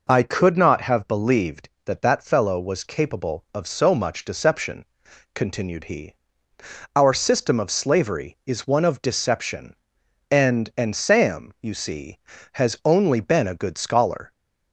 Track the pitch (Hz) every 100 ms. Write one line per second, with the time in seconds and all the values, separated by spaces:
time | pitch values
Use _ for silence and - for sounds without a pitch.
0 | - 127 123 - 185 175 170 127 - 120
1 | - 107 107 127 85 69 - _ - 95
2 | 120 127 - 151 101 90 92 92 - -
3 | 151 101 85 78 _ 104 82 - 165 156
4 | 87 - - - 156 156 - - - _
5 | _ - _ - 104 104 92 82 - 76
6 | 76 _ _ _ _ _ - - - 143
7 | 139 127 - 247 - 120 98 - 135 151
8 | 110 80 67 _ - 117 - 143 175 135
9 | 127 - - 113 - - - _ _ _
10 | _ _ _ 143 135 120 110 - 113 101
11 | - 220 147 78 58 _ 113 101 - 78
12 | 71 - _ - - - 123 - 151 175
13 | 190 120 - 160 101 87 95 78 - 117
14 | 107 - - _ _ _ _